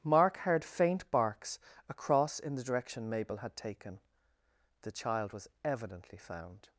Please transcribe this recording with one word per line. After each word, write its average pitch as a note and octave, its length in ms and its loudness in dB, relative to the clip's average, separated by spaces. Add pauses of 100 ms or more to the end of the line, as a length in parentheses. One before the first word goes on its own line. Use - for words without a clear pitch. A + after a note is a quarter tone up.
Mark D#3 340 6
heard E3 280 2
faint F3+ 460 2
barks A2 480 0 (280)
across - 520 2
in C#3+ 160 -6
the B2+ 80 -6
direction B2 440 -4
Mabel A2 300 -4
had A2 180 -10
taken. G2 440 -10 (800)
The A2 100 -10
child A2 420 -4
was G2+ 160 -14 (140)
evidently G#2 560 -6
found. F2+ 500 -14 (100)